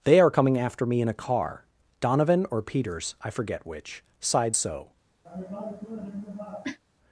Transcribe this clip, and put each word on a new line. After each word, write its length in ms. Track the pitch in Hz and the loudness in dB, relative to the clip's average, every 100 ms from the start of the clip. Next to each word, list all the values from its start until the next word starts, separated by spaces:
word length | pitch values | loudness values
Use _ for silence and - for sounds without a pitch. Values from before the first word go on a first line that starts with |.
"They 160 | - 175 | 8 8
are 120 | 170 | 8
coming 280 | - 135 127 | 6 4 4
after 280 | 120 - | 0 -2
me 160 | 120 120 | 0 2
in 80 | 117 | 0
a 40 | |
car. 520 | 107 - 123 76 - _ _ _ _ | -2 -2 -2 -2 -8 _ _ _ _
Donovan 460 | 120 139 151 180 190 | 2 4 4 4 2
or 120 | 113 | -4
Peters, 520 | 104 139 120 82 - - | -2 -4 -4 -6 -10 -10
I 100 | - | -8
forget 360 | - 107 82 - | -6 -6 -6 -8
which, 360 | 76 - - _ _ | -12 -12 -18 _ _
sighed 340 | - 135 113 | 0 0 2
so." 380 | 110 101 - 69 _ _ _ 170 185 185 202 214 202 214 220 196 202 208 196 208 202 - 311 _ _ _ | 0 -2 -6 -12 _ _ _ -16 -14 -12 -10 -10 -12 -12 -12 -10 -12 -12 -12 -12 -10 -12 -12 _ _ _